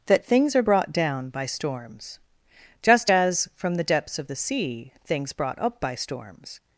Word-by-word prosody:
That 195 - +4
things 270 +3 +3
are 255 - +5
brought 205 -5 +2
down 140 -6 -1
by 135 +1 -6
storms, 120 -5 -8 0.6
just 235 -2 +6
as, 180 -1 +4
from 180 -2 -3
the 170 - -1
depths 155 -2 -1
of 145 - -9
the 140 - -9
sea 130 - -4
things 140 -5 -3
brought - - -5
up 235 +1 -3
by 130 -2 -4
storms. 125 - -10
170 Hz, 175 wpm, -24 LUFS, 135-205 Hz, 0.6 s, just